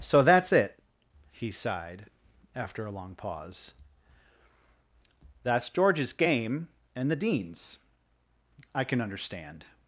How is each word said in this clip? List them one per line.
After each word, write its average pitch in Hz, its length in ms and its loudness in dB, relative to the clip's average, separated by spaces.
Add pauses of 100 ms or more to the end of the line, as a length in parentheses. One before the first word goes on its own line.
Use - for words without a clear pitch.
"So 143 220 6
that's 185 280 6
it," 117 280 4 (500)
he 113 220 -8
sighed, 92 580 -6 (460)
after 113 320 -8
a 104 40 -8
long 95 220 -12
pause. 87 640 -10 (1700)
"That's 123 260 0
George's 175 420 2
game, 139 580 0 (260)
and 131 160 0
the 160 40 2
Dean's; 143 680 -4 (960)
I 135 120 0
can 123 160 0
understand." 87 640 -8 (220)